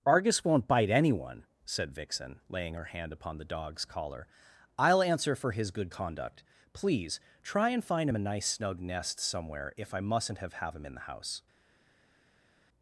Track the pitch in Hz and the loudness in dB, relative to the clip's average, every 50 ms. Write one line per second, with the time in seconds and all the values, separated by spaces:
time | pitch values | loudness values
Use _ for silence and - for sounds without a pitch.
0 | _ 143 151 180 190 226 208 - - 175 156 139 107 - 127 120 110 98 110 135 | _ 8 6 8 8 4 2 4 4 4 4 4 6 6 4 4 6 6 6 6
1 | 160 156 117 85 64 64 60 57 - _ _ _ _ - - - 90 73 67 78 | 6 6 4 2 -2 -8 -12 -14 -16 _ _ _ _ -8 -4 -4 -4 -4 -6 -12
2 | 76 - - - 65 65 67 - _ _ 92 92 87 82 80 85 85 - - 87 | -8 -8 -8 -8 -8 -10 -14 -16 _ _ -6 -6 -6 -6 -6 -8 -10 -8 -8 -8
3 | 82 80 78 - - 85 78 78 78 80 85 80 78 76 78 - - - - 90 | -8 -8 -8 -8 -8 -8 -8 -8 -8 -8 -6 -6 -6 -8 -8 -8 -10 -8 -6 -6
4 | 78 73 65 62 - _ _ - - - - - - _ _ - 131 165 185 190 | -6 -6 -8 -10 -14 _ _ -20 -20 -20 -20 -20 -20 _ _ 4 6 6 8 6
5 | 185 175 170 147 - 147 135 - - 127 98 113 110 98 90 107 98 87 - - | 6 4 2 2 2 0 0 0 0 -2 0 0 -2 -2 -2 -4 -6 -6 -4 -6
6 | 98 85 80 71 64 57 _ - _ _ _ _ _ _ _ - - 202 160 107 | -6 -6 -4 -6 -8 -8 _ -14 _ _ _ _ _ _ _ -4 0 0 0 0
7 | 85 76 - - _ - _ _ _ - - 202 220 240 247 240 - - 180 165 | 0 -6 -8 -10 _ -20 _ _ _ -4 0 0 2 2 0 -2 -2 0 0 0
8 | 160 143 117 107 101 101 104 104 - - - - 113 98 92 87 90 90 90 90 | 2 2 2 2 0 0 -2 -2 -2 -2 -2 -2 -2 -4 -4 -4 -6 -4 -4 -4
9 | 85 - - - - - - 92 82 80 76 73 69 69 - - 104 - - 95 | -4 -4 -6 -4 -4 -4 -4 -4 -6 -6 -6 -6 -8 -8 -8 -10 -10 -6 -4 -4
10 | 98 104 113 113 - - 104 - 95 85 - - 85 82 78 80 73 69 65 60 | -2 0 0 0 0 -2 -6 -6 -8 -10 -6 -6 -8 -6 -8 -10 -12 -12 -12 -12
11 | - - 65 - - - - - _ _ _ _ _ _ _ _ _ _ _ _ | -12 -12 -12 -12 -10 -10 -12 -12 _ _ _ _ _ _ _ _ _ _ _ _
12 | _ _ _ _ _ _ _ _ _ _ _ _ _ _ _ _ | _ _ _ _ _ _ _ _ _ _ _ _ _ _ _ _